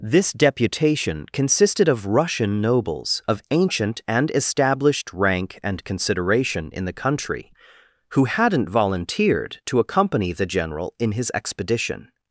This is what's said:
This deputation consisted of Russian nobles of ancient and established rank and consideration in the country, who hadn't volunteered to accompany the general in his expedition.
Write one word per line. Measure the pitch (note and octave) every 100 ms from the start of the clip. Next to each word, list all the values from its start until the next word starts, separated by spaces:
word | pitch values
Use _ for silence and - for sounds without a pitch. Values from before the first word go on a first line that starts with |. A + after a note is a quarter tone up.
This | G#2+ D#3 G3+
deputation | - D3 - A2+ - D#3 D3+ - D#2 -
consisted | - C3+ - G3+ - E3+
of | A#2+ G2+
Russian | A#2 E3+ - G#2 G#2
nobles | A2 B2+ F#2+ C#2+ - - -
of | G#2 _
ancient | D#3 F#3 - G#2 A2+ -
and | A2+ D3+
established | C#3+ - - C3+ C3+ C#3+ C#3 -
rank | F2+ G2 F#2 F#2 -
and | G2+ F#2+
consideration | - F#2+ - F#2 F2+ A2+ C3+ F#2+ D#2
in | -
the | F#2
country, | - C3 C#3+ - C2 - _ - - _ _ _
who | -
hadn't | C3+ - A#3 E3 G2
volunteered | A2 G2 F#2 E2+ - G#3 F2 A#1 -
to | - B2
accompany | - F#3 G3 C3 F2+
the | E2+
general | F#2 F#2 D#2+ D2+ F2+ _
in | A#2
his | G#2 A#2+
expedition. | - - - F#2+ A#2 - G1+ - _ _